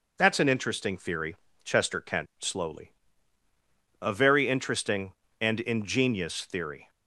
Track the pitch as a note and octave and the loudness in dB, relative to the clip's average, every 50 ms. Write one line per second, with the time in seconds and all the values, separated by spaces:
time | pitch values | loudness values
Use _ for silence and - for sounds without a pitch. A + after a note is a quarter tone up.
0 | _ _ _ - F3+ F#3+ - - D#3+ C#3 C3 A#2+ - A#2+ G#2 - - G#2+ F#2+ - | _ _ _ 4 4 4 6 4 4 4 4 2 0 -4 -4 -2 -4 -4 -6 -4
1 | - - E2+ D#2+ D#2+ D#2+ D#2+ _ _ _ _ _ _ - - A2+ F#2+ - - F2 | -4 -6 -4 -4 -4 -6 -8 _ _ _ _ _ _ 2 2 2 2 2 -4 -6
2 | - - - E2+ D2+ - _ _ - - - F#2+ E2+ D#2+ D#2 D2+ D2+ _ _ _ | -4 -2 -4 -4 -4 -6 _ _ -10 -8 -4 -4 -4 -4 -6 -10 -18 _ _ _
3 | _ _ _ _ _ _ _ _ _ _ _ _ _ _ _ _ _ _ _ _ | _ _ _ _ _ _ _ _ _ _ _ _ _ _ _ _ _ _ _ _
4 | - G#2 G2+ G2 C3+ C#3 C#3 C#3+ C#3 A2+ C3 C3 - - A#2+ - - - G#2 G2 | -4 -4 0 4 4 6 6 4 4 2 0 -2 -2 -4 -4 -4 -2 -2 -2 -2
5 | G2 F#2+ - _ _ _ _ _ A2 A2 A2 G#2+ A2+ A#2+ A#2 A2+ G2+ F2+ F#2 B2+ | -4 -8 -12 _ _ _ _ _ 0 0 0 0 -2 -2 -2 -2 -2 -2 0 2
6 | C3 B2+ A#2 F#2+ F2 D#2 - - - _ - F2+ E2 D2+ C#2 C#2 - _ _ _ | 2 2 2 0 -4 -4 -6 -8 -10 _ -6 -6 -6 -6 -10 -14 -18 _ _ _
7 | _ | _